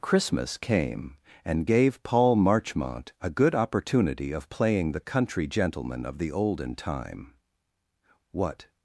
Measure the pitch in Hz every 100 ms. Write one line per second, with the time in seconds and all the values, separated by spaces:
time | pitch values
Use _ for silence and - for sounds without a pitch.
0 | - 190 - 62 62 - - 101 65 53
1 | 67 - _ - - 80 80 113 135 -
2 | - 120 123 113 95 110 - 82 64 62
3 | - _ 90 76 147 139 113 104 - 127
4 | 87 65 69 78 - - 113 104 80 76
5 | - 131 123 - 73 107 90 73 62 62
6 | 62 71 82 78 107 87 64 62 - 69
7 | 55 50 - _ _ _ _ _ _ _
8 | _ _ _ 90 87 - - _